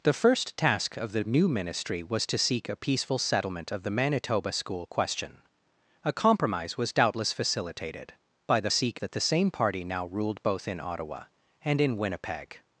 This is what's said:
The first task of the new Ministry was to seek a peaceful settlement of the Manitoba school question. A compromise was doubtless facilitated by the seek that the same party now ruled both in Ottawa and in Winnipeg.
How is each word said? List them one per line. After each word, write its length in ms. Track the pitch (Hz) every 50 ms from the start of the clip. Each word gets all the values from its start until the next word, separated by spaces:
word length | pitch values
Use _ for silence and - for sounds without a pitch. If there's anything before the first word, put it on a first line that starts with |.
| _
The 100 | 151 143
first 440 | - - 233 262 - - - -
task 400 | - 160 143 110 95 - - -
of 140 | - 113 107
the 120 | 95 113 101
new 240 | 107 120 147 185
Ministry 540 | 190 139 104 87 87 82 - - - 101 87
was 240 | 85 90 107 113 -
to 120 | - - 113
seek 280 | - - 131 117 -
a 80 | - 107
peaceful 440 | _ - - 135 123 - - 135 127
settlement 520 | - - 123 104 92 98 92 85 80 -
of 120 | 107 98 92
the 80 | 104
Manitoba 600 | 101 117 131 143 147 127 - - 117 101 87 98
school 360 | 92 - - - 98 90 87
question. 560 | _ - - 95 - - - - - - - _ _ _ _ _ _ _ _ _ _ _ _ -
A 80 | 156
compromise 640 | - - - 220 226 - 156 117 95 87 82 87 -
was 160 | - 120 -
doubtless 400 | - 147 123 110 - 113 110 -
facilitated 840 | - - 113 - - 113 90 85 80 - - 80 69 67 65 - - _ _ _ _ _ _
by 140 | - 131 113
the 100 | 98 101
seek 280 | - - 135 120 - -
that 100 | - -
the 80 | - 113
same 320 | - - 156 165 196 190
party 320 | - - 120 104 95 95 87
now 220 | 90 92 90 90
ruled 360 | 87 90 104 107 107 107 95 _
both 220 | 107 98 90 -
in 140 | 110 95 85
Ottawa 440 | 80 90 85 80 80 76 73 - - - _ _ _ _ _ _ -
and 160 | 151 147 139
in 160 | 147 135 117
Winnipeg. 640 | 101 107 98 90 - - - 85 76 69 _ - - _ _ _ _